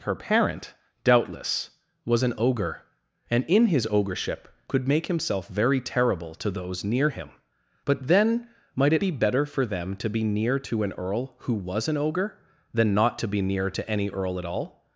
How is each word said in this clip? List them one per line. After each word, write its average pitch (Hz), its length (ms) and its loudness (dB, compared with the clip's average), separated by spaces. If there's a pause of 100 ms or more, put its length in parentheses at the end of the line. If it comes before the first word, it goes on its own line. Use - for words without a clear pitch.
Her 101 120 -2
parent, 185 580 -2 (300)
doubtless, - 720 2 (280)
was 117 180 4
an 123 140 2
ogre, 110 440 0 (480)
and 120 180 2
in 214 200 6
his 147 240 2
ogreship 95 560 0 (200)
could 131 200 0
make 151 200 0
himself 107 400 -2
very 123 320 2
terrible 101 560 -2
to - 140 -4
those 92 340 -6
near 127 280 2
him; 73 180 -10 (560)
but 135 220 -2
then 220 420 2 (240)
might 143 200 2
it 160 100 2
be 190 100 0
better 127 360 0
for 139 180 -2
them 95 320 -4
to 110 140 -4
be 110 140 -2
near 110 360 0
to 110 220 -2
an 98 160 -2
earl 101 380 -4 (100)
who 123 80 0
was 95 340 -2
an 151 80 -2
ogre, 156 420 -2 (360)
than 110 200 4
not 113 260 2
to 113 80 -2
be 101 120 -2
near 95 300 0
to - 180 -6
any 104 220 0
earl 92 280 -4
at 85 60 -6
all? 98 520 -6